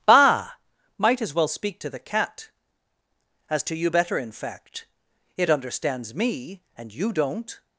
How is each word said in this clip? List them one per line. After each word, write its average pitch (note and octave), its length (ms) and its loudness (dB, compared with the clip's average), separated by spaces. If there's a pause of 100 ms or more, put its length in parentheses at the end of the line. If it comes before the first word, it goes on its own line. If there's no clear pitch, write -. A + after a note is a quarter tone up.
Bah! G#3+ 460 6 (460)
might A#3+ 240 2
as E3 120 -4
well D#3 140 2
speak - 320 -4
to D3 100 -8
the C3 100 -10
cat - 500 -6 (1000)
as D3+ 140 -2
to E3 120 -6
you E3 160 0
better, E3+ 280 0
in A#2 140 -6
fact, - 540 -12 (500)
it F3 140 0
understands B2+ 640 -2
me, F3+ 480 -4 (160)
and A2+ 160 -14
you G3 180 -4
don't." D#3 480 -4 (180)